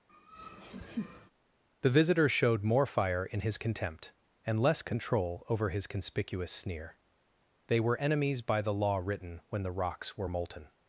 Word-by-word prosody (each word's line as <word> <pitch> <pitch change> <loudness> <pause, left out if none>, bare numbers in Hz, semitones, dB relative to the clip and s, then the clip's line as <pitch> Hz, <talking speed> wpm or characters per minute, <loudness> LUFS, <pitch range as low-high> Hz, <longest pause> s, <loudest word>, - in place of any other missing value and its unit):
The 135 - +5
visitor 160 +2 +6
showed 115 -5 +3
more 125 +6 +3
fire 90 0 -1
in 105 - -5
his 110 0 +3
contempt 110 -7 -5 0.3
and 110 0 -1
less 145 +6 +4
control 90 -6 -2
over 110 -2 0
his 100 0 0
conspicuous 95 -2 -2
sneer. - - 0 0.7
They 115 -1 +3
were 120 +1 +1
enemies 145 -3 +1
by 110 -2 0
the 105 -1 -1
law 100 -1 0
written 90 -3 -7
when 105 -2 -4
the 90 - -4
rocks 90 -1 -4
were 95 -4 -5
molten. 90 -1 -7
105 Hz, 150 wpm, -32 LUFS, 95-120 Hz, 0.7 s, visitor